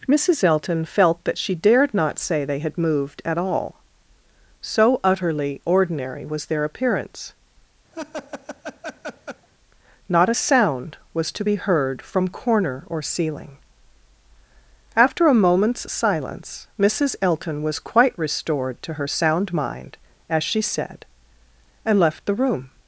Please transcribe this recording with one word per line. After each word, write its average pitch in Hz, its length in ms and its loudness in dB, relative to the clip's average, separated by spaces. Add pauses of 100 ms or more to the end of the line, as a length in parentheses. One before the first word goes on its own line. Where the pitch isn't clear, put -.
Missus 294 360 2
Elton 160 420 2
felt 170 380 2
that - 140 -4
she - 180 -4
dared 240 380 4
not 160 260 -2
say 151 260 -2
they 143 140 -2
had 151 180 -4
moved 151 480 -2
at 160 120 -2
all, 180 460 -4 (760)
so 233 440 2
utterly 156 640 0
ordinary 147 600 0
was 151 220 -6
their 151 160 -2
appearance. 170 720 -4 (2750)
Not 175 200 4
a 233 60 0
sound 156 640 0 (160)
was 165 200 -2
to 202 120 -8
be 208 140 0
heard 139 460 0
from 185 260 -2
corner 185 580 0
or 160 160 -6
ceiling. 151 560 -6 (1400)
After 262 300 4
a 277 80 6
moment's 202 580 2
silence, - 760 -4 (100)
Missus 208 420 2
Elton 160 420 0
was 151 180 -4
quite - 380 2
restored 147 680 -4
to 165 100 -6
her 143 140 -4
sound 170 460 0
mind, 131 440 -6 (320)
as 160 160 0
she - 160 -2
said, - 460 -6 (800)
and 214 140 4
left 165 280 2
the 202 80 0
room. 196 360 -2 (180)